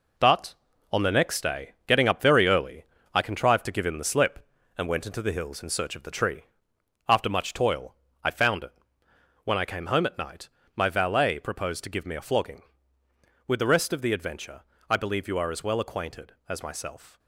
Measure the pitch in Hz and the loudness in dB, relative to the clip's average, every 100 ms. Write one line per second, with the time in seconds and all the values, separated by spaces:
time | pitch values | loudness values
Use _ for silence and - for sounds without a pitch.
0 | _ _ 127 147 - _ _ _ _ 104 | _ _ 4 4 -2 _ _ _ _ 0
1 | 98 107 175 - 82 69 71 _ - 127 | 4 2 2 -2 -4 -4 -10 _ 0 4
2 | 120 98 135 139 90 92 65 78 _ _ | 4 4 4 6 6 4 2 -12 _ _
3 | _ - - 104 127 117 - 104 87 78 | _ -2 -2 0 4 2 0 -2 -2 -2
4 | 76 139 135 - _ _ _ - 87 85 | -2 2 0 -2 _ _ _ -6 -2 -2
5 | 104 107 107 85 76 - 82 - 76 - | -2 -6 -4 -4 -6 -10 -8 -6 -6 -8
6 | 80 - 104 69 _ _ _ _ _ _ | -12 -2 -2 -2 _ _ _ _ _ _
7 | - 113 107 98 - - 120 73 64 _ | 2 4 4 -2 -2 0 0 0 -6 _
8 | _ _ 78 - 117 95 67 _ _ _ | _ _ -6 2 2 2 -8 _ _ _
9 | _ _ _ _ - 101 90 92 85 135 | _ _ _ _ -2 -2 -2 -6 -2 0
10 | 160 - 73 - - _ _ - 95 95 | 0 -4 -10 -12 -20 _ _ -2 0 2
11 | 92 113 135 73 - 104 92 85 101 92 | 2 2 2 0 -6 -4 -4 -4 -6 -8
12 | 87 78 - 123 - 73 _ _ _ _ | -6 -8 0 0 0 -12 _ _ _ _
13 | _ _ _ _ - 123 117 160 - 156 | _ _ _ _ -4 0 4 4 2 -2
14 | 123 104 87 73 - 67 _ _ _ 110 | 0 -2 -4 -10 -14 -18 _ _ _ -2
15 | 104 101 95 92 85 80 104 113 107 98 | 0 -2 -2 -2 -2 -2 -2 -2 -2 -6
16 | 82 - - _ - 95 78 - - - | -8 -12 -20 _ -8 -8 -6 -10 -12 -14
17 | - _ | -20 _